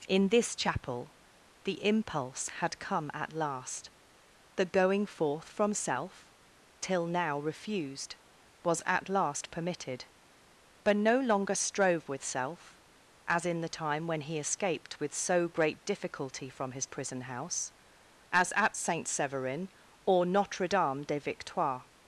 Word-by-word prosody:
In 195 +1 +5
this 235 +1 +5
chapel, 125 -2 -2 0.5
the 195 - -3
impulse 160 -11 +1
had 170 -1 -3
come 160 -7 -2
at 150 - -5
last, 145 -5 -4 0.6
the 195 - +3
going 190 +2 +4
forth 160 -4 -2
from 210 0 +1
self, - - -3 0.5
till 180 -3 +1
now 170 -4 0
refused, 155 -2 -5 0.5
was 170 -1 +3
at 185 - +2
last 185 -8 +1
permitted; 165 -7 -5 0.8
but 205 -1 +6
no 225 +4 +6
longer 200 -6 +3
strove 185 -7 +3
with 135 -1 -5
self 130 +6 -5 0.5
as 170 +1 +3
in 170 -1 0
the 165 - -4
time 155 0 -2
when 160 -2 -1
he 155 +2 -4
escaped 165 +3 -1
with 145 -1 -4
so 175 -2 +3
great 160 -2 +1
difficulty 150 -8 -5
from 130 0 -7
his 135 0 -2
prison 130 -3 -6
house, 125 -1 -3 0.6
as - - +6
at - - +5
Saint - - -1
Severin 140 +5 -1 0.4
or 180 -2 +6
Notre 190 0 +2
Dame 145 -8 +3
des 145 0 -2
Victoires. - - -3
165 Hz, 140 wpm, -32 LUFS, 145-190 Hz, 0.8 s, but